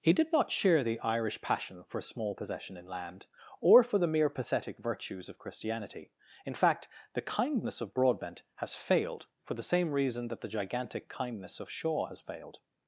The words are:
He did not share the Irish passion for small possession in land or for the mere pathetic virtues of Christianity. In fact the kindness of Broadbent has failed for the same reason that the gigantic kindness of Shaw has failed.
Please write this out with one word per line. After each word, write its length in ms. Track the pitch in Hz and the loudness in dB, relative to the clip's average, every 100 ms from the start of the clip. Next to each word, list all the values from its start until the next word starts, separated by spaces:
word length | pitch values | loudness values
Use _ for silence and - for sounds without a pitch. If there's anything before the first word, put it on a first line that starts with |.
He 120 | 262 | 6
did 180 | 277 320 | 4 4
not 180 | 311 - | 2 2
share 340 | - 196 160 | 2 6 6
the 160 | 117 113 | 4 0
Irish 400 | 117 117 113 - | 0 0 0 -4
passion 420 | - 110 - 90 - | -2 -2 -2 -12 -8
for 140 | 113 | -6
small 320 | - - 107 | -6 -4 -4
possession 460 | 98 104 90 - 90 | -2 -4 -6 -6 -12
in 100 | 90 | -8
land 400 | 92 87 90 - - - - | -8 -8 -12 -18 -20 -20 -2
or 220 | 175 233 | 8 8
for 160 | 226 202 | 8 0
the 80 | 175 | 2
mere 220 | 156 147 | 2 2
pathetic 500 | - 120 120 104 98 | 0 -2 -2 -2 -4
virtues 500 | 113 113 - 95 90 | -4 -4 -6 -8 -8
of 100 | 90 | -10
Christianity. 720 | 104 - 110 113 101 85 - _ _ - | -10 -6 -4 -4 -6 -10 -14 _ _ -12
In 100 | - | -10
fact 320 | 131 175 151 - - - | 4 4 4 -6 -20 -6
the 60 | - | -6
kindness 600 | - - 269 277 117 - | -2 -2 0 0 -2 -2
of 120 | 104 | -2
Broadbent 500 | - 131 101 90 87 _ - | 4 4 4 -4 -10 _ -8
has 180 | - | -6
failed 520 | - - 180 90 82 - _ | -6 2 2 2 -6 -12 _
for 120 | - | -6
the 80 | 117 | -2
same 280 | 113 180 170 | 2 2 2
reason 380 | 143 135 117 120 | 2 2 0 -4
that 120 | 113 | -6
the 80 | 104 | -4
gigantic 600 | 107 98 123 123 107 - | -4 -2 -4 -4 -8 -8
kindness 500 | - 123 110 92 - | -6 -4 -4 -6 -8
of 100 | 101 | -6
Shaw 380 | - 160 151 92 | -4 -2 -2 -2
has 140 | 87 | -6
failed. 400 | - 85 73 - _ _ | -8 -10 -12 -16 _ _